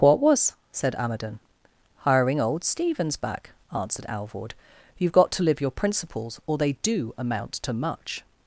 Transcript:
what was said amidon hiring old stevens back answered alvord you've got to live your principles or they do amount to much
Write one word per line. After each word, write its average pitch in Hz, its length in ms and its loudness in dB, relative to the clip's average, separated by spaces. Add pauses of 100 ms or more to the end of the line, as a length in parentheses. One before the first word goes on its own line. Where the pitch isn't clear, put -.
what 147 180 8
was 285 320 4 (200)
said 131 260 -4
amidon 113 440 -6 (560)
hiring 131 420 2
old 131 240 0
stevens 294 540 -2
back - 340 -8 (240)
answered 107 320 -6
alvord 104 480 -8 (420)
you've 175 160 0
got 180 200 8
to - 120 -2
live 156 160 4
your 135 120 0
principles 120 760 -6
or 151 140 -2
they 147 140 2 (100)
do 190 340 -2
amount 120 360 -4
to - 200 -6
much - 500 -6 (240)